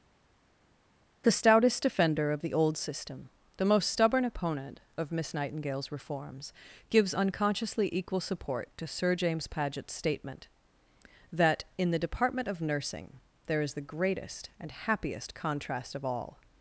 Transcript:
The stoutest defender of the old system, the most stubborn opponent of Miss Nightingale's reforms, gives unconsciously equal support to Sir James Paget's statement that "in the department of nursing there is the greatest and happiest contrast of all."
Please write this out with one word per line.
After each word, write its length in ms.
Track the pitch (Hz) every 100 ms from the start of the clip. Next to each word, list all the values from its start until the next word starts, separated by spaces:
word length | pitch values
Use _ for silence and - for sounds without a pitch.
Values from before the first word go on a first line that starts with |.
| _ _ _ _ _ _ _ _ _ _ _ _
The 60 | 233
stoutest 500 | - 226 226 240 -
defender 500 | 262 - 165 151 147
of 120 | 147
the 100 | 165
old 240 | 156 156 156
system, 520 | - 139 - 131 123 _ _ -
the 80 |
most 240 | 196 214 -
stubborn 360 | - 226 262
opponent 560 | 247 - 170 147 135 - _
of 160 | - 151
Miss 220 | 165 156
Nightingale's 580 | 160 143 156 143 135 139
reforms, 640 | 147 - 143 143 135 - - - - _
gives 240 | 226 196
unconsciously 760 | - 196 - 208 208 220 - 202
equal 280 | 185 - 185
support 500 | - 180 - 123 - -
to 100 | 160
Sir 260 | - 180
James 320 | 180 175 160 -
Paget's 480 | - 143 139 -
statement 540 | - 160 147 139 131 - _ _ _ _ _ - - -
that 320 | 160 165 156 - -
"in 140 | 180
the 80 | 165
department 480 | 165 - 247 254 240
of 120 | 175
nursing 600 | 160 147 - - 90 131 _ _ -
there 160 | 156
is 120 | 147
the 140 | - 143
greatest 600 | 151 190 185 - - - _
and 120 | 156
happiest 600 | - - 220 147 104 -
contrast 600 | - 160 147 - 127 120
of 100 | 143
all." 360 | 135 120 101 - - _